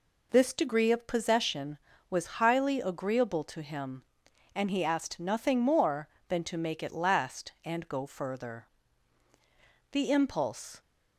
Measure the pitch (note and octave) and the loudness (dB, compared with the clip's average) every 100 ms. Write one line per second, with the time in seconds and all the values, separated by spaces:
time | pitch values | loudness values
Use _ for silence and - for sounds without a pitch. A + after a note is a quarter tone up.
0 | _ _ _ B3 C4 - C#4 A3+ A3+ A#3 | _ _ _ 6 6 0 0 2 4 2
1 | - A#3 A3 A3+ A3+ D3 C#3+ D3 _ - | 0 -2 4 2 2 -4 -8 -10 _ -20
2 | _ F#3 - - A3+ B3+ C#4 C4+ F#3+ F3 | _ -2 -2 2 4 4 2 0 -2 -4
3 | F#3+ A#3 A#3+ E3 D3 E3 D3 D3+ C3+ C3 | 0 2 2 0 -4 -10 -8 -8 -8 -10
4 | _ _ _ _ _ F#3 G3+ G3 D#3 E3 | _ _ _ _ _ -4 -2 0 0 -2
5 | - - F3 A3+ D4 B3+ A#3+ D#4+ F#3 C#3+ | -4 -8 -4 -2 0 2 4 4 2 0
6 | D3+ _ _ F3 E3 E3+ E3 D#3+ D#3 D#3+ | -8 _ _ -4 -2 -4 -4 -4 -6 -2
7 | F3+ F#3 C3 - - _ E3 E3 D#3+ C3+ | 2 2 0 -10 -16 _ -8 -8 -6 -6
8 | C#3 - C#3 C3 B2 A#2 - _ _ _ | -8 -8 -8 -6 -10 -12 -16 _ _ _
9 | _ _ _ _ _ _ _ _ _ C#4+ | _ _ _ _ _ _ _ _ _ -4
10 | A#3+ C#4+ C#4 E3 B2+ - - - _ _ | 2 2 2 0 -2 -4 -14 -18 _ _
11 | _ | _